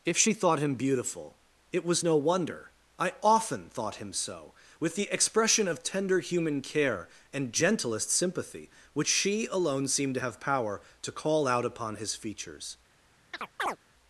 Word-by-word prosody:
If 170 Hz, 0 st, 0 dB
she 220 Hz, -, +7 dB
thought 180 Hz, -7 st, +3 dB
him 145 Hz, -2 st, 0 dB
beautiful, 130 Hz, -1 st, -3 dB, 0.4 s
it 180 Hz, -1 st, -1 dB
was 175 Hz, -1 st, +2 dB
no 165 Hz, -2 st, +4 dB
wonder. 170 Hz, +5 st, 0 dB, 0.3 s
I -, -, 0 dB
often 220 Hz, -, +3 dB
thought -, -, -6 dB
him -, -, -12 dB
so, -, -, -5 dB, 0.3 s
with 165 Hz, +2 st, -2 dB
the 205 Hz, -1 st, -2 dB
expression 220 Hz, +2 st, +5 dB
of 165 Hz, 0 st, -4 dB
tender 190 Hz, -1 st, +1 dB
human 165 Hz, -5 st, -1 dB
care 140 Hz, +1 st, -1 dB, 0.2 s
and 135 Hz, -4 st, -4 dB
gentlest 145 Hz, -, +2 dB
sympathy 175 Hz, -, 0 dB, 0.2 s
which 150 Hz, +1 st, -1 dB
she 205 Hz, +6 st, +3 dB
alone 140 Hz, -7 st, -1 dB
seemed 135 Hz, 0 st, +1 dB
to 130 Hz, -, -2 dB
have 125 Hz, -2 st, -5 dB
power 120 Hz, -8 st, -2 dB, 0.2 s
to -, -, -6 dB
call 155 Hz, -2 st, 0 dB
out 120 Hz, -1 st, +2 dB
upon 115 Hz, -2 st, -6 dB
his 105 Hz, -1 st, -4 dB
features. 105 Hz, -3 st, -10 dB
155 Hz, 160 wpm, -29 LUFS, 130-180 Hz, 0.4 s, she